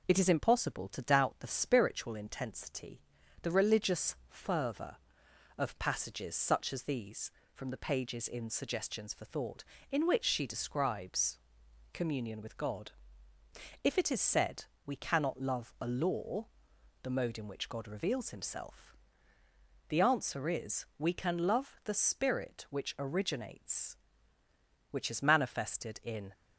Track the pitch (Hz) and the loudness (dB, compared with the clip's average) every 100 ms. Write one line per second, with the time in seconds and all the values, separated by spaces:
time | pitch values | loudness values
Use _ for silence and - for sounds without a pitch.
0 | - 180 180 160 - 240 - - 95 - | 4 4 6 6 6 6 4 -4 -6 -6
1 | 127 139 131 - - - - 247 175 - | 6 6 6 -2 -8 -4 4 6 6 0
2 | - 110 104 - 120 - - - - - | -6 -6 -6 -6 -6 -6 -12 -12 -12 -14
3 | _ _ - - 175 180 208 220 - 175 | _ _ -20 -6 2 4 6 6 4 0
4 | - - - - - 170 127 107 - - | -2 -8 -18 -8 0 0 0 -4 -10 -10
5 | _ _ - - - - 135 - 151 131 | _ _ -20 -20 -20 -4 -4 0 -2 -2
6 | - - 90 - - 160 - 131 - 131 | -4 -6 -6 -6 2 2 2 -4 -2 -4
7 | 98 107 - _ _ - 131 113 - 135 | -4 -10 -12 _ _ -8 -6 -6 0 0
8 | 123 117 - 123 113 - 131 113 - - | 0 -6 -6 -6 -4 -6 -4 -4 -4 -8
9 | 104 - - 156 117 - - - - 285 | -10 -12 -6 -4 -4 -6 -18 -20 -4 0
10 | 330 320 - - 139 - - 147 135 104 | 4 2 2 -2 -2 -4 -4 0 0 -2
11 | 92 - - - _ - - - - - | -4 -2 -2 -4 _ -20 -20 -20 -18 -2
12 | 165 139 113 110 107 - 143 101 107 - | 0 0 -2 -4 -10 -2 -2 -2 -8 -16
13 | - - - - - - - - 277 - | -20 -20 -20 -20 -20 -18 -18 0 2 2
14 | - 240 - 156 117 - - _ - 139 | 0 0 2 2 2 -2 -16 _ -8 -8
15 | - 165 143 127 135 127 117 - 120 123 | 0 2 2 0 -2 -2 -4 -6 -2 2
16 | 175 120 - 156 226 _ _ _ - _ | 2 0 -2 -6 -6 _ _ _ -20 _
17 | 127 127 123 110 104 92 - 113 - 107 | -2 0 0 -2 -8 -8 -6 -6 -6 -2
18 | 175 262 - 101 - - 53 - - - | 0 0 -2 -8 -8 -6 -10 -14 -20 -20
19 | _ _ _ _ _ _ - - _ 151 | _ _ _ _ _ _ -20 -20 _ 4
20 | 208 262 - 139 143 160 - - - - | 6 4 0 -4 -2 -2 -4 -8 -10 -2
21 | 160 180 180 175 175 233 277 - - 208 | 0 0 -2 2 2 2 0 -10 -4 0
22 | - - 269 143 87 - - 143 - - | 0 2 2 0 -4 -12 -4 -4 -4 -4
23 | 139 170 202 127 107 - - - - - | 0 0 0 -2 -6 -12 -8 -8 -8 -12
24 | _ _ _ _ _ _ _ _ _ - | _ _ _ _ _ _ _ _ _ -4
25 | - 117 143 156 127 - 107 - 113 104 | -4 0 4 4 4 -2 -4 -6 -8 -8
26 | 117 110 95 - _ | -6 -6 -8 -14 _